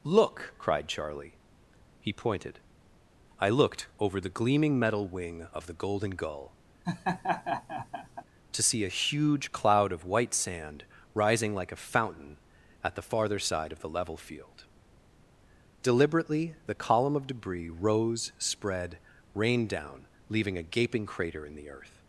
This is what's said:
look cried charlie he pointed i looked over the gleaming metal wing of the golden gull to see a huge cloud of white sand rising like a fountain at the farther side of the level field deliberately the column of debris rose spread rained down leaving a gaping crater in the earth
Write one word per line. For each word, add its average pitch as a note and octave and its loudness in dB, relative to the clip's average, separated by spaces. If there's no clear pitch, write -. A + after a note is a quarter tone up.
look - 2
cried D2+ 0
charlie D2+ -8
he G#2+ -6
pointed - -4
i G2 4
looked B2 4
over G2 0
the F#2 -6
gleaming C#3 4
metal G#2+ 2
wing E2+ -8
of - -8
the E2+ -10
golden G2 -2
gull D2 -8
to A#2 -2
see A2 2
a - -4
huge D3 0
cloud G#2 4
of E2 -8
white G#2+ 0
sand D#2 -6
rising G#2+ 2
like F#2 -4
a F2 -8
fountain E2 -2
at F#2+ -2
the G2 -6
farther G#2 0
side D#2+ -2
of D2+ -14
the E2 -8
level D#2+ -4
field - -18
deliberately D3+ 4
the C3+ -4
column C3+ 4
of C3+ -2
debris F#2+ -6
rose G#2+ 2
spread F2+ -4
rained A2+ 2
down C#2+ -8
leaving G#2 0
a E2+ -4
gaping A2+ 0
crater E2+ -6
in D2+ -14
the D2 -14
earth - -20